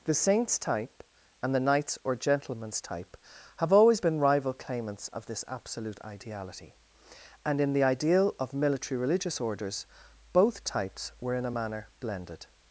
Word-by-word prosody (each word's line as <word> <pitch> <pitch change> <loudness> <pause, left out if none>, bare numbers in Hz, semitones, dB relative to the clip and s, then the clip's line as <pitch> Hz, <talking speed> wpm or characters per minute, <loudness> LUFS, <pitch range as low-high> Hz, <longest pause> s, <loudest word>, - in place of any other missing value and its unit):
The 155 - +2
saint's 205 +9 +4
type, 110 0 -4 0.4
and 130 +1 0
the 130 - +4
knight's 140 +3 +2
or 130 -1 0
gentleman's 125 -5 -1
type, - - -10 0.4
have 165 +1 -1
always 215 +2 +9
been 160 -5 +1
rival 140 -2 +4
claimants 115 -6 -7
of 115 0 -11
this 115 -3 -5
absolute 115 -4 -8
ideality; 100 -3 -12 0.7
and 145 -1 0
in 140 -1 +2
the 140 0 +3
ideal 155 +10 +4
of 130 0 -4
military 140 -2 0
religious 165 +6 -1
orders 105 -4 -4 0.4
both 200 +6 +4
types 95 -1 -4
were 125 0 -3
in 125 0 -2
a 125 - -3
manner 110 -3 -5
blended. 95 -9 -8
130 Hz, 155 wpm, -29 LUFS, 110-150 Hz, 0.7 s, always